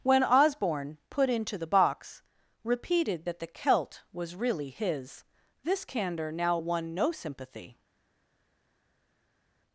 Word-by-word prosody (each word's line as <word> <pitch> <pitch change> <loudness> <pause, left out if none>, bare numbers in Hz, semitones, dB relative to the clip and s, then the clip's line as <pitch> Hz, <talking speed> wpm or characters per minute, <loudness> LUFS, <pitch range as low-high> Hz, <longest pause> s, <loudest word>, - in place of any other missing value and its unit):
When 265 0 +6
Osborne, 200 - +3
put 275 -2 +2
into 220 -4 -2
the 165 - -5
box, 190 +2 +2 0.4
repeated 240 - 0
that 175 -1 -5
the 165 - -6
"celt" - - +1
was 175 -1 -6
really 185 - -2
his, 150 - -5 0.4
this 380 +3 0
candor 175 -9 -3
now 175 +1 +1
won 165 0 -3
no 215 - +1
sympathy. 130 - -11
175 Hz, 115 wpm, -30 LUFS, 165-245 Hz, 0.4 s, When